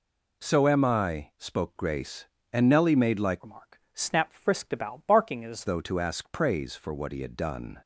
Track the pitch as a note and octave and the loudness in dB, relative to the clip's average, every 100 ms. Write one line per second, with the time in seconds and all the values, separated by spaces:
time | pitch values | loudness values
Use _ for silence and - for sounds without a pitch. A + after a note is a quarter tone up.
0 | _ _ _ _ - D3 C#3+ C#3+ C3 A2+ | _ _ _ _ 0 4 6 4 4 2
1 | F#2+ D#2+ D2 _ - - F2 - F2 D2 | 0 -2 -8 _ -6 -4 -4 -4 -4 -4
2 | - - - _ _ A2+ B2 D3 E3+ C#3 | -6 -14 -18 _ _ 2 6 6 6 4
3 | A#2 G#2 G2+ F2+ A2+ - _ _ _ - | 2 2 -2 -2 -8 -20 _ _ _ -10
4 | - E3 D#3+ - - F#3+ - B2 G#2+ C3 | -2 0 -2 -2 -2 -2 -4 -8 -8 -10
5 | - G#3+ A3 B2 A2+ A2+ - E2+ - F2+ | 4 4 4 -10 -8 -8 -4 -4 -2 -2
6 | F2 - - - D#3 E2+ C2 - - C#2+ | -2 -6 -12 -2 -2 0 -6 -10 -10 -8
7 | D2 C2+ C2 B1 E2 B1+ A#1 G1+ | -6 -8 -10 -6 -6 -6 -12 -14